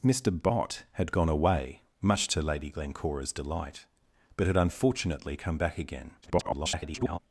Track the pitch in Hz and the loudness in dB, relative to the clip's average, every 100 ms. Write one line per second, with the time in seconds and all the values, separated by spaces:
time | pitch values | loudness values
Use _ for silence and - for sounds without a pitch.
0 | 127 127 107 85 95 117 - - - - | 4 2 0 2 0 0 -2 -8 -10 -4
1 | 87 - 82 76 82 85 65 - _ _ | 0 2 2 4 4 2 -2 -10 _ _
2 | 101 98 - - 76 76 73 73 71 - | 2 2 2 0 0 -2 -4 -6 -8 -4
3 | 80 71 65 - 71 82 73 - - _ | -4 -4 -6 -6 -6 -4 -6 -12 -20 _
4 | _ _ _ - 92 92 90 - 131 120 | _ _ _ 0 4 6 4 4 2 2
5 | 92 73 - 73 - 80 82 - 73 65 | -2 -4 -6 -6 -4 0 0 -2 -8 -8
6 | 65 - - 87 - 69 76 - 76 78 | -12 -18 -2 -2 0 -4 -2 -4 -6 -4
7 | 120 82 _ | -4 -4 _